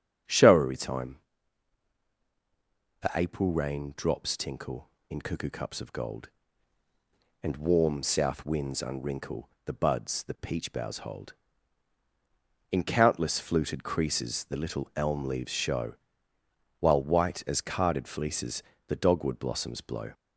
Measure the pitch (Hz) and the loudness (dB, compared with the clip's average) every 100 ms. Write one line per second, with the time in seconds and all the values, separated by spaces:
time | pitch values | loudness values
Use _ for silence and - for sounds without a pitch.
0 | _ _ - - 123 85 65 67 - 65 | _ _ -4 10 10 10 6 -2 -4 -4
1 | 64 67 _ _ _ _ _ _ _ _ | -6 -12 _ _ _ _ _ _ _ _
2 | _ _ _ _ _ _ _ _ _ _ | _ _ _ _ _ _ _ _ _ _
3 | - 82 90 - 95 80 71 71 71 - | -4 0 -2 0 0 2 0 -4 -6 -4
4 | 82 69 - - - 67 - 64 - _ | -2 -2 -4 -6 -6 -8 -8 -10 -12 _
5 | _ 76 - 82 71 - 69 - - - | _ -8 -6 -4 -6 -6 -8 -8 -10 -6
6 | 58 55 - _ _ _ _ _ _ _ | -6 -8 -14 _ _ _ _ _ _ _
7 | _ _ _ _ 82 69 78 87 80 73 | _ _ _ _ -6 -2 4 6 6 2
8 | - - 71 67 - 78 69 67 64 67 | -2 0 0 -2 -2 -2 -2 -4 -6 -6
9 | 69 69 - 58 - _ - 65 78 62 | -4 -6 -6 -10 -12 _ -12 0 0 0
10 | 55 - - - - 82 - 64 53 - | -4 -8 -8 -10 -4 -6 -4 -8 -8 -8
11 | - 50 50 - _ _ _ _ _ _ | -10 -12 -14 -20 _ _ _ _ _ _
12 | _ _ _ _ _ _ _ 92 85 - | _ _ _ _ _ _ _ -2 0 6
13 | 113 - 80 - - 82 78 69 - - | 6 6 -2 -4 0 0 0 -6 -4 -2
14 | 78 - 60 - - 71 82 71 67 - | 0 -2 -4 -8 -6 -6 -4 -4 -6 -4
15 | 76 73 67 65 64 - - 65 58 58 | -2 -2 -4 -4 -4 -4 -2 -2 -4 -10
16 | _ _ _ _ _ _ _ _ 82 73 | _ _ _ _ _ _ _ _ 4 4
17 | 69 85 87 - - 71 - - 90 71 | 4 4 2 -2 -4 -4 -4 0 0 0
18 | 64 - 76 - 60 - - _ _ - | -6 -6 -4 -4 -6 -10 -14 _ _ 2
19 | 92 87 71 60 64 57 - 58 - 57 | 4 4 0 -4 -6 -4 -8 -10 -10 -10
20 | 55 - _ | -10 -14 _